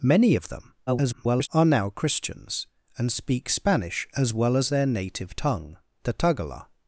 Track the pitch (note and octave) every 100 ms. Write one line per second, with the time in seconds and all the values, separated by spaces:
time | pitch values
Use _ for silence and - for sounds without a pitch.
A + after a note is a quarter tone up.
0 | C3 F3 A#3+ A2 - - - _ - B2
1 | C3+ - A#2+ B2 - D#3+ E3 C3 G2 -
2 | - - - - - - - _ _ -
3 | B2 - - B2 - - - E3 E2+ -
4 | - - B2+ A2 A#2+ C3 C3 C#3+ C#3 A2
5 | F#2+ - F#2 - D3+ G#2 D2+ D#2+ _ _
6 | - - F3 C3+ D#2 B1 - _